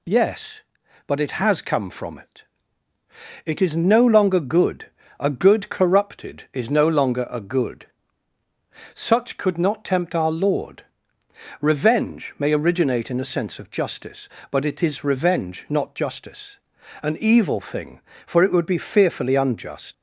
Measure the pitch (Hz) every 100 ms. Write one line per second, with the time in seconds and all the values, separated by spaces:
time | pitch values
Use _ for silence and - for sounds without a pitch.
0 | - 220 165 87 - - _ _ _ _
1 | - 143 147 - 208 185 - 131 92 -
2 | 85 73 - - _ _ _ _ _ _
3 | _ - - - - 160 180 156 175 220
4 | 247 214 202 180 131 165 170 - - _
5 | _ _ 143 131 190 214 - - 185 190
6 | 202 - 78 - - 135 117 147 156 151
7 | 135 123 120 120 101 131 107 65 - _
8 | _ _ _ _ _ _ _ - - -
9 | - 240 233 - 190 165 180 220 - 185
10 | 175 165 160 160 196 147 73 - _ _
11 | _ _ _ - - - 147 147 190 233
12 | 104 76 - - 147 151 156 180 147 123
13 | 113 127 127 - 107 - 104 - 139 -
14 | - - - - - - 151 143 170 143
15 | 143 135 165 175 90 - - 151 - -
16 | 143 - - - - - _ _ - -
17 | 156 156 214 233 170 110 - 104 71 65
18 | _ - - 170 196 175 160 180 - 208
19 | 190 - 127 135 135 107 82 73 - _